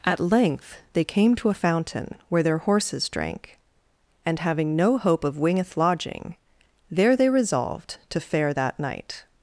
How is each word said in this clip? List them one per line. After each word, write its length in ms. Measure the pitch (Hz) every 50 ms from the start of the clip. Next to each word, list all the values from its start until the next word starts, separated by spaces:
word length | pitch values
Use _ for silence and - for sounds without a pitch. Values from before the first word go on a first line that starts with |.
| -
At 160 | 180 180 -
length 640 | 170 175 208 240 247 170 139 131 - - - - _ _ _
they 100 | 170 160
came 320 | - - 202 208 233 240
to 140 | - - 220
a 120 | 196 -
fountain 540 | - 175 165 165 165 - - - - - - - _
where 140 | _ 170 170
their 180 | 156 160 160 160
horses 480 | - - 202 208 202 - - 135 -
drank, 520 | - - - 78 - - - - - - _ _ _ _ _ _ _ _ _ _ _ _ _ _
and 140 | 170 165 160
having 360 | 165 170 160 156 156 151 156
no 220 | 160 175 220 262
hope 280 | 254 - 190 165 160 -
of 140 | 147 139 151
wingeth 360 | 151 165 180 185 180 - -
lodging, 640 | 160 160 175 180 156 - - - - - - 170 _ _ _ _ _ _ _ _ _ _ _
there 280 | 170 170 196 240 262
they 120 | 254 262 262
resolved 680 | 262 269 233 - 156 127 120 - - - - - - - _ _
to 120 | - 165
fare 320 | - - - 156 151 147 143
that 260 | 143 131 127 - -
night. 460 | 147 135 - - - - - - - _ _ _